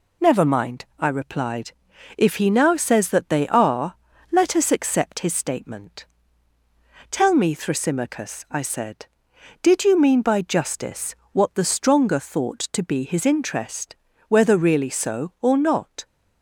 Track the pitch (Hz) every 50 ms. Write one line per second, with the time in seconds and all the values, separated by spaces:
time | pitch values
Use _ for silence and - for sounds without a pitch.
0 | _ _ _ _ 349 339 262 202 165 143 139 127 117 123 123 123 - _ _ _
1 | 156 151 135 139 135 _ - 143 131 117 117 117 113 - _ _ _ _ _ -
2 | - - - - 220 214 - - 202 202 202 240 277 330 349 311 - - 240 220
3 | 185 - - 170 - _ 160 147 147 - - 240 220 156 120 123 139 175 - _
4 | _ _ _ _ _ _ 330 370 370 - - 339 - - 185 - - - - 180
5 | 147 _ - - - 165 - - - - 131 - 208 135 113 101 101 - _ -
6 | - _ _ _ _ _ _ _ _ _ _ _ _ _ _ _ _ _ _ -
7 | - _ - - 381 392 359 294 190 165 151 - - - 151 - - 165 139 127
8 | 120 - - - 107 - - - - _ - 147 135 - - 131 113 107 104 _
9 | - _ _ _ _ _ _ _ - - - _ - 330 370 - - 403 381 339
10 | 285 277 262 254 226 233 214 202 185 - - 180 151 - - - - - - -
11 | - - - _ _ _ _ 190 202 - _ - 180 - - - - 262 277 294
12 | 269 208 156 139 - - - 156 127 120 - _ - - - - 180 - 151 131
13 | 131 - 175 170 - 269 294 311 262 - - 120 120 - - - - _ - _
14 | _ _ _ _ _ _ 214 214 226 226 208 180 165 170 160 147 135 127 - -
15 | - 123 110 117 143 175 _ _ - 247 269 277 294 320 285 120 98 _ _ -
16 | - _ _ _ _ _ _ _